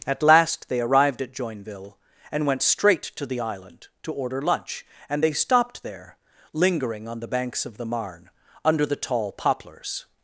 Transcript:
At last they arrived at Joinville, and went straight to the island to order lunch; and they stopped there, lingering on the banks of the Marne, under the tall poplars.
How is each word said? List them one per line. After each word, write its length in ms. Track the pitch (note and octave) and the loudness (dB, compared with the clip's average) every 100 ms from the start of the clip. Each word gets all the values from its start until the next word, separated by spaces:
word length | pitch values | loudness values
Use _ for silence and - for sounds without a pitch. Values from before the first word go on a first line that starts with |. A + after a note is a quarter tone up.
| - | -4
At 160 | C#3 | 2
last 440 | D3+ D#3+ E3 - - | 8 8 6 -4 -2
they 140 | B2 | -2
arrived 400 | A#2 C3+ C#3+ B2 | 4 4 4 0
at 100 | B2 | -10
Joinville, 640 | - A#2 G#2+ G2+ G2 G2+ _ _ _ - | -6 -8 -8 -12 -12 -14 _ _ _ -8
and 160 | D3+ D3 | -2 0
went 160 | C3 | 2
straight 400 | - - G3+ E3+ | 0 4 4 2
to 220 | - - | -4 -10
the 140 | C3 B2 | -6 -4
island 480 | A2+ G2 F#2 E2+ - _ | -4 -6 -12 -20 -20 _
to 80 | - | -8
order 300 | C#3 B2+ C3 | -6 -4 -2
lunch; 440 | D3+ C3+ - - - - - | 0 -2 -2 -14 -14 -20 -6
and 160 | D3 | 0
they 120 | D#3+ | 0
stopped 500 | D3 - B3 A#3 - | 0 2 2 2 -6
there, 320 | A2 F#2 E2+ - _ _ _ | -12 -12 -16 -20 _ _ _
lingering 540 | D3+ F#3 F3 B2 G#2+ A2+ | 2 2 2 -2 -4 -6
on 120 | A#2 | -8
the 80 | A2 | -4
banks 380 | B2+ B2+ - B2+ | -2 -2 -4 -8
of 120 | G#2+ | -6
the 80 | A2+ | -4
Marne, 440 | A#2 G2+ E2+ F2 _ _ - | -4 -4 -10 -20 _ _ -2
under 220 | D#3 D#3 C#3+ | 0 2 0
the 100 | C#3 | -2
tall 360 | - A#2+ G#2 | -2 -2 -2
poplars. 760 | - C#3+ C3+ E2+ D#2 - - - _ | 0 0 0 -6 -14 -10 -10 -12 _